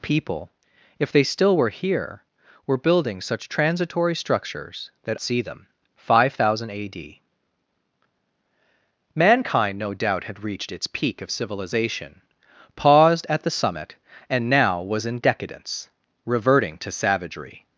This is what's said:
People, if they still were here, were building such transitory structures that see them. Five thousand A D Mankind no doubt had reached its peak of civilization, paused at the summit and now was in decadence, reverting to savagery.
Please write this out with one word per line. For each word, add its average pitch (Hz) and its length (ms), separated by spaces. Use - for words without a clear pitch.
People, 92 500
if 143 140
they 143 120
still 190 320
were 127 140
here, 143 540
were 135 120
building 135 440
such - 280
transitory 170 680
structures - 760
that 110 180
see 120 220
them. - 260
Five 120 380
thousand 110 360
A 104 180
D 78 340
Mankind 151 640
no 101 160
doubt 98 320
had 104 180
reached 101 280
its 87 160
peak - 340
of 95 80
civilization, 101 920
paused 156 540
at 151 140
the 165 60
summit 85 460
and 120 200
now 107 320
was 107 240
in 120 140
decadence, - 680
reverting 117 520
to - 140
savagery. 87 760